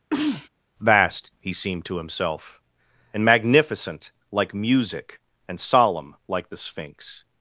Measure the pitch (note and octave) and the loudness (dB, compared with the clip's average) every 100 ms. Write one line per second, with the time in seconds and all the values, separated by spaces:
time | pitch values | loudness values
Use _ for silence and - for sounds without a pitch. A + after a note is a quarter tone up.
0 | _ C#4+ D4+ F3+ - _ _ _ A2 G#2 | _ -2 -2 -4 -10 _ _ _ 4 6
1 | F2+ - - _ G2 F2+ G2 F2 D#2+ F2 | 4 0 -14 _ -10 -6 -6 -8 -6 -8
2 | D#2+ - F2 D#2 - - _ _ _ _ | -8 -4 -4 -4 -12 -20 _ _ _ _
3 | _ G#2 A2 A#2 A2 C#3+ D3+ G#2 - D#2+ | _ 0 4 4 6 4 4 -6 -8 -12
4 | - _ _ G2+ F#2+ G2+ A2 C3 G#2 D#2+ | -16 _ _ -2 -2 -2 0 0 0 -8
5 | - - _ _ - F2+ - C3 A2+ E2 | -12 -20 _ _ -14 -10 2 4 4 0
6 | C#2+ - - F#2 - - - - D2+ - | -10 -20 -6 -6 -6 -14 -12 -12 -14 -14
7 | - - _ _ | -18 -18 _ _